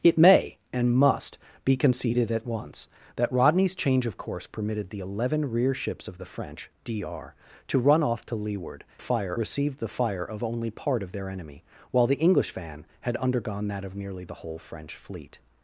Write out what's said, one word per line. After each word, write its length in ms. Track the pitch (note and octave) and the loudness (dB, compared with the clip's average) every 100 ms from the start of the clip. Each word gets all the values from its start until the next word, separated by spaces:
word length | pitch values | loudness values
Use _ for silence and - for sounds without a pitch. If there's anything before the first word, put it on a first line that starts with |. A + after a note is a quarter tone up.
It 140 | E3+ D#3+ | 6 8
may, 400 | E3+ E3 - - _ | 8 8 4 -14 _
and 220 | B2 B2 | 0 2
must, 420 | B2 C#3 - - - - - | 6 4 4 -2 -6 -20 -4
be 140 | - C3 | 0 4
conceded 540 | C#3 B2 A#2 A#2 A2 | 4 4 0 0 0
at 160 | A2+ A#2+ | -2 -2
once, 400 | A2 D#2 - - - - - | -6 -6 -10 -12 -14 -14 -2
that 140 | A#2+ | 0
Rodney's 440 | B2+ C3+ F3 F#3+ | 4 4 4 0
change 320 | - C#3 C3 A#2 | 0 2 2 0
of 100 | - | -6
course 300 | - F2+ - | -8 -8 -8
permitted 420 | - G#2+ G#2+ F#2+ | -6 -4 -4 -6
the 100 | G2+ | -8
eleven 520 | F#2 G2+ B2 D3+ C#3+ | -6 -2 -2 0 -2
rear 240 | A#2 B2+ | 0 0
ships 320 | C3 - F2+ - | 0 -4 -6 -8
of 100 | F2 | -10
the 80 | |
French 460 | F#2 - D#2+ D2 - _ | -12 -8 -10 -10 -16 _
(D, 200 | - A2 | -6 -6
r) 320 | D#2+ E2 C#2+ _ - - - | -4 -8 -10 _ -20 -20 -2
to 100 | C3+ | 2
run 240 | B2 D#3 | 4 4
off 240 | C#3 A#2 | 4 -2
to 100 | - | -4
leeward, 480 | A2 G#2+ G2+ D#2+ C#2+ - - | -4 -4 -4 -6 -12 -16 -20
fire 340 | - A#2 G2 F2+ | -2 0 0 -2
received 460 | A2 - C#3+ C#3 | -2 0 -2 -4
the 100 | A2 | -8
fire 340 | - A#2+ F#2+ | -2 -2 -2
of 180 | F2 G#2+ | -6 -4
only 280 | A2+ A#2 A2+ | -4 -2 -4
part 340 | - D3+ B2 | -4 -2 -2
of 80 | F#2 | -2
their 160 | G2 F#2+ | -6 -6
enemy, 380 | F#2+ D#2 C#2+ _ - - | -6 -10 -14 _ -20 -2
while 160 | B2+ A#2+ | 2 4
the 140 | C3+ | 4
English 300 | E3 E3 A2 | 4 4 2
van 340 | - E2 D2+ - _ | -4 -8 -10 -14 _
had 160 | - A#2 | -4 0
undergone 500 | B2+ B2 G#2+ G2+ G#2 | 0 0 -2 -4 -4
that 160 | G2+ | -4
of 100 | F#2+ | -6
nearly 300 | G2 G2 F#2 | -6 -6 -8
the 160 | F2+ - | -10 -10
whole 180 | E2 D#2+ | -8 -10
French 380 | - D#2+ D2+ - | -10 -12 -12 -14
fleet. 420 | - F#2 C#2 - _ _ | -10 -10 -10 -20 _ _